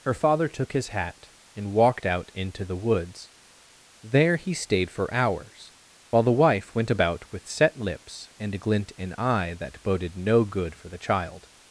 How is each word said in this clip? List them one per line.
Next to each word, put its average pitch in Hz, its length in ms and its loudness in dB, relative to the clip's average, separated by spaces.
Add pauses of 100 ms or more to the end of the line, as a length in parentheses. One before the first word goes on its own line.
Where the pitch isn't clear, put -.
Her 131 120 -2
father 156 340 2
took - 260 -6
his 135 160 -2
hat 90 420 -8 (240)
and 104 180 -6
walked 117 320 4
out 90 280 -2
into 95 320 -6
the 90 100 -6
woods. 92 560 -2 (680)
There 143 340 2
he 180 180 -6
stayed 95 360 0
for - 240 -4
hours, 113 600 -4 (360)
while 117 140 4
the 123 80 4
wife 120 420 4
went 113 160 -2
about 87 420 0
with - 160 -12
set - 300 2
lips - 520 -8 (100)
and 104 160 -6
a - 20 -6
glint 104 400 0
in 92 200 -8
eye 101 360 0
that 82 300 -10
boded 92 320 -2
no 107 280 4
good 95 300 -4
for - 160 -18
the 90 80 -14
child. 92 520 -4 (200)